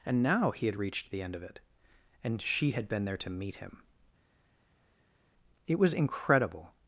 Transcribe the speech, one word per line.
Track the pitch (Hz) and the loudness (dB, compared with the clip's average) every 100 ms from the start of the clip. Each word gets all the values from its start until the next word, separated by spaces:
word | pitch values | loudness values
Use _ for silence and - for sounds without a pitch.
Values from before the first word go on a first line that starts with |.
And | - 123 | 0 2
now | 127 208 175 | 2 4 2
he | - | 2
had | 113 | -2
reached | 101 101 - - | 0 -4 -4 -6
the | 98 | -8
end | 90 | -6
of | 87 | -8
it, | 87 - _ _ _ _ _ _ | -12 -16 _ _ _ _ _ _
and | 120 113 | -4 -4
she | - - 147 | -2 0 0
had | 120 104 | 0 -2
been | 107 | -2
there | 101 95 | -2 -4
to | - | -6
meet | 92 98 - | -6 -6 -8
him! | 98 - _ _ _ _ _ _ _ _ _ _ _ _ _ _ _ _ _ _ - | -14 -16 _ _ _ _ _ _ _ _ _ _ _ _ _ _ _ _ _ _ -2
It | 165 | 4
was | 185 | 4
incredible! | 151 143 - - 139 110 87 - _ | 4 0 0 4 4 4 -4 -18 _